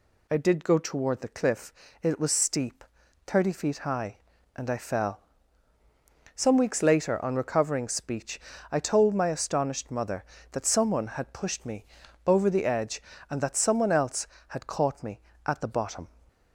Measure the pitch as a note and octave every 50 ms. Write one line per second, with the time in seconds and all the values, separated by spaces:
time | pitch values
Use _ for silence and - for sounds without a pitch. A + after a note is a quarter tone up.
0 | _ _ _ _ _ _ D#3 D3+ C#3+ F3+ F3+ D#3+ - - E3+ D#3+ D#3+ - - C#3+
1 | C3 C3 B2+ - - - _ - - C3+ A2+ - - - _ - - - _ _
2 | - E3 D3+ - D3+ D3+ - - - - - D3+ C3 A#2 - _ - _ _ _
3 | _ _ _ _ _ - - G3 F3+ F#3+ F3 - - D3+ C#3+ - - D3 C3+ B2
4 | A2+ G2+ - _ _ _ _ _ _ _ _ - B2+ A#2+ B2 A#2 - - C3 A#2
5 | G#2+ G2+ G2 - _ _ _ _ _ _ _ _ _ _ _ _ _ _ _ _
6 | _ _ _ _ _ - _ - - C4 C4 B3+ B3+ A3+ - - E3 D#3 D#3 D#3
7 | - - A#2 - - B2+ B2+ C3 B2+ - - D#3+ D3+ D#3 D3 C3 A#2+ A2+ - -
8 | - - A#2+ A2 - - - - - - - - - - - D3+ - - - G#3+
9 | G#3+ G#3+ G3+ G3 F3+ F3 D#3+ D3+ - - - C#3+ C#3 C3+ C3+ - - - B2 A#2+
10 | A#2 G#2 G2 F#2 - - - - - - - F3 - - - A3 A3+ A3 G3 B2+
11 | A2 A2+ - - C3 - - - - F#3 - - - B2 A2 G2 - _ - -
12 | - - - _ _ F3+ F#3 G3 G3 G3+ F3+ F#3+ - B2 B2 A2+ A2 A2 - -
13 | - - - - - _ D3 C#3+ C#3+ C3 - - - A3 A3 A#3 A#3 G#3 E3+ D3+
14 | C3+ B2 - - - _ - - _ _ - C3 - - - - D3+ C#3 C3 -
15 | - A2 G2 - _ _ _ _ _ - D3 - - A2+ - A#2+ G#2+ G2 - -
16 | E2+ - _ _ _ _ _ _ _ _